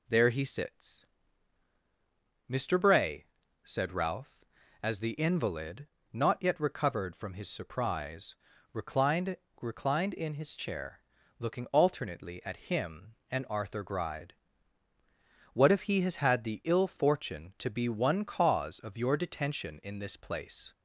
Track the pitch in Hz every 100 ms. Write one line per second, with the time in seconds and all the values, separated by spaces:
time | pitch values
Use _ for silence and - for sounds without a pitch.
0 | _ 113 120 117 135 - - _ - -
1 | _ _ _ _ _ _ _ _ _ _
2 | _ _ _ _ - 131 - 180 196 165
3 | 87 71 - _ _ _ - - 92 90
4 | 80 95 143 _ _ _ _ _ 110 107
5 | 113 117 160 180 113 80 80 107 147 _
6 | _ 113 139 - 180 165 151 - 139 120
7 | 95 - 101 92 101 - - - 117 82
8 | 73 82 - - _ _ _ 110 - 135
9 | 135 165 185 185 _ _ 120 - 135 151
10 | 196 - 160 147 156 - - 78 69 -
11 | _ _ _ _ 120 - 120 143 185 -
12 | 107 85 87 90 98 92 - 175 87 80
13 | 110 - _ 131 131 107 101 107 98 95
14 | 80 78 87 - _ _ _ _ _ _
15 | _ _ _ _ - - 143 196 - 196
16 | 180 - 139 123 113 107 160 175 190 -
17 | 143 147 - 76 85 - 120 110 120 107
18 | 127 185 214 - 170 98 73 - 110 113
19 | 123 147 175 - 143 - 80 76 98 101
20 | 101 - - 82 - - - _